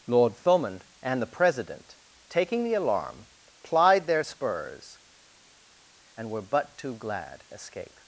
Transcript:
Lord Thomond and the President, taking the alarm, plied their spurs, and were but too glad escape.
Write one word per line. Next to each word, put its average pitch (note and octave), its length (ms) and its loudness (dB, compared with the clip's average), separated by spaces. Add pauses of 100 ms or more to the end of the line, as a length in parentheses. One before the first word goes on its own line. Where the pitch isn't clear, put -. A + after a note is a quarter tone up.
Lord A#2+ 280 4
Thomond B2+ 480 0 (200)
and B2+ 200 -2
the A2 60 -4
President, - 720 -2 (320)
taking A#3 340 0
the A#3 100 -2
alarm, G2+ 520 -2 (380)
plied F3 440 4
their D#3 180 0
spurs, D#2+ 760 -8 (1160)
and A2+ 140 -10
were G#2+ 120 -6
but C#3 340 -2
too C3 180 -10
glad G2 560 -10
escape. - 440 -16 (120)